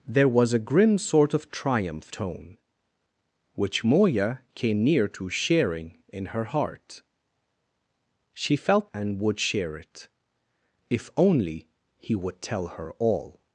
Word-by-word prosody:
There 140 0 +5
was 120 -2 +4
a 120 - +4
grim 190 - +5
sort 155 -7 +3
of 155 0 -2
triumph 95 - -3
tone, - - -9 1.0
which 100 -1 -1
Moya 125 - +3
came 110 -3 0
near 120 -9 +4
to 95 -1 -10
sharing 85 - 0
in 95 -1 -9
her 115 +3 -5
heart. 105 - -5 1.3
She 145 - 0
felt 205 +8 +1
and 105 -1 -5
would 105 -1 0
share 75 - -1
it, 80 - -18 0.8
if - - -3
only 110 - +2 0.3
he 115 - -3
would 90 -2 -6
tell 90 -2 -5
her 80 0 -12
all. 115 -1 -1
110 Hz, 135 wpm, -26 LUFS, 95-145 Hz, 1.3 s, There